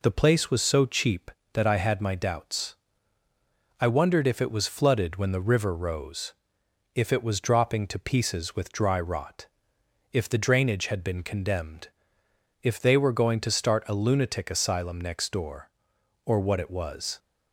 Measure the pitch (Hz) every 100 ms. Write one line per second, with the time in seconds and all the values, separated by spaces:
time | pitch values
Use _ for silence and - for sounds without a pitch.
0 | 120 - 151 165 - 120 - 139 131 -
1 | 127 90 - - _ - 107 101 110 101
2 | 101 95 95 78 _ - - - _ _
3 | _ _ _ _ _ _ _ _ 123 123
4 | 180 175 135 - 127 110 - - 143 120
5 | 87 92 98 95 98 120 104 85 87 80
6 | 71 - - _ _ _ _ _ _ -
7 | 113 127 113 98 - 117 117 110 101 110
8 | - 131 - 87 82 - 87 - 101 92
9 | 87 82 71 - - _ _ _ _ _
10 | _ 127 - 117 113 127 135 98 - 101
11 | 90 90 87 104 95 92 80 80 - _
12 | _ _ _ _ _ _ 127 - 127 139
13 | 139 117 117 113 110 - - 110 - 101
14 | 110 139 127 - - 95 - 90 87 87
15 | 87 85 - 98 78 71 - _ _ _
16 | _ _ - 107 98 95 82 90 80 71
17 | - - _ _ _